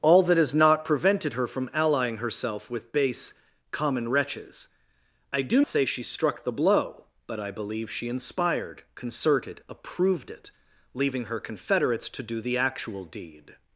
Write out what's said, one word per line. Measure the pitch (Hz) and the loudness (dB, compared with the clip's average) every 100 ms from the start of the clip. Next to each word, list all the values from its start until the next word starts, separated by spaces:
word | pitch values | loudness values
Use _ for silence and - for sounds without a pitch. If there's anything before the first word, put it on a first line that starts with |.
"All | 156 180 | 8 8
that | 170 165 | 8 4
has | 143 | 4
not | 147 156 156 | 6 6 4
prevented | 156 143 170 202 156 | 2 2 2 0 -2
her | 117 123 | -2 -4
from | 135 127 | -4 -4
allying | 151 156 139 123 113 | 0 2 2 0 -2
herself | 120 - 120 107 - | -4 -2 -4 -6 -6
with | 117 - | -10 -4
base, | 147 139 120 - - _ _ _ | -2 0 -2 -6 -8 _ _ _
common | - 147 127 117 | -4 -2 -2 0
wretches. | 139 135 - - - - _ _ _ _ _ _ | 0 0 -6 -10 -14 -14 _ _ _ _ _ _
I | 139 | -4
do | 139 254 285 | 2 2 4
say | 151 | 2
she | 131 - | 2 0
struck | 117 - 151 - | -2 0 0 0
the | - | -6
blow, | 117 165 196 90 - _ _ - | 0 4 4 0 -10 _ _ -10
but | 107 | -6
I | 101 | -6
believe | 104 104 110 110 | -6 -6 -4 -4
she | - 120 | -4 -4
inspired, | 123 - - 175 143 90 80 _ | -4 -4 -2 0 0 -6 -12 _
concerted, | - 123 - 156 135 - 87 - | -10 -6 0 2 2 0 -14 -16
approved | 117 - - 185 175 - | -16 -12 0 0 0 -6
it, | 92 - _ _ _ _ | -16 -16 _ _ _ _
leaving | 127 139 127 104 | -4 -2 -2 -4
her | - | -6
confederates | - 107 - 190 143 113 - | -6 -12 0 2 2 0 -2
to | - | -6
do | 117 113 | -6 -4
the | 117 123 | -2 0
actual | 131 - - 98 | 0 -2 -8 -8
deed." | 85 107 85 76 73 - _ | -10 -12 -12 -16 -20 -20 _